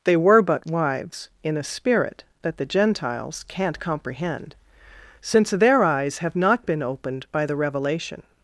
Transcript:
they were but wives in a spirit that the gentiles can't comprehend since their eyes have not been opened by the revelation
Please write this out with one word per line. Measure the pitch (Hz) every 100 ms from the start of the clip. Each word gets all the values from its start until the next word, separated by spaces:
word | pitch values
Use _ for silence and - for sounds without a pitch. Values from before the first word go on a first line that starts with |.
they | - 170
were | 175 226
but | 175 156
wives | - 165 151 131 170 - - _
in | 156 151
a |
spirit | 143 - 247 226 139 - - _
that | 165 -
the |
gentiles | 135 185 214 202 127 120 120 - -
can't | - 190 151
comprehend | 175 151 127 135 175 135 - - _ _ - - - _
since | - 220 208
their | 190 226 269
eyes | 180 139 143 -
have | 170 180
not | 185 233 -
been | 156
opened | 127 135 131 131 -
by | 156 151
the | 147
revelation | 147 139 139 165 - - - _